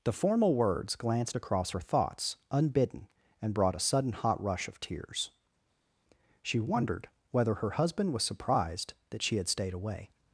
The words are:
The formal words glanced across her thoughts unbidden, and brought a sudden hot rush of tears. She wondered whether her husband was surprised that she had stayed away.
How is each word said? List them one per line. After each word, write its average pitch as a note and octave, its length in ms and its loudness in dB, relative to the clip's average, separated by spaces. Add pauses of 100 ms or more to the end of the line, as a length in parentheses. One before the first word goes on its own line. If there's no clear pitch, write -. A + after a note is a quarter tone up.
The A2+ 100 0
formal G#3 420 4
words G#2 400 2
glanced A#2 420 0
across - 360 -2
her - 100 -4
thoughts - 560 -2 (160)
unbidden, C3 560 2 (340)
and G#2+ 120 -2
brought F#2+ 220 4
a - 120 -2
sudden C3+ 240 2
hot A2 300 0
rush F#2+ 260 -2
of - 120 -14
tears. - 520 -8 (1120)
She - 160 -2
wondered B2+ 500 0 (220)
whether A#2 240 2
her G#2 160 -2
husband E3+ 420 0
was A#2 120 0
surprised F#2 680 -2 (160)
that A2 120 -6
she - 140 0
had G2 120 0
stayed F#2+ 260 -2
away. F#2+ 360 -8 (240)